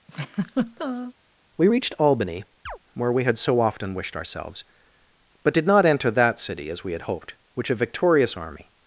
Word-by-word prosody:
"We 170 +4 +6
reached 235 +6 +3
Albany, 105 - +2 0.5
where 120 0 -1
we 125 +1 +1
had 120 -3 +1
so 125 -2 +2
often 105 -3 -1
wished 95 - -7
ourselves; - - -9 0.8
but - - +3
did 165 -1 +2
not 200 -1 +7
enter 140 -6 +4
that 120 0 +3
city, - - -4
as 90 - -9
we 90 - -5
had 85 - -7
hoped, - - -8 0.2
which - - -4
a - - +3
victorious 155 - +2
army. 80 -4 -13
120 Hz, 165 wpm, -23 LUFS, 95-155 Hz, 0.8 s, not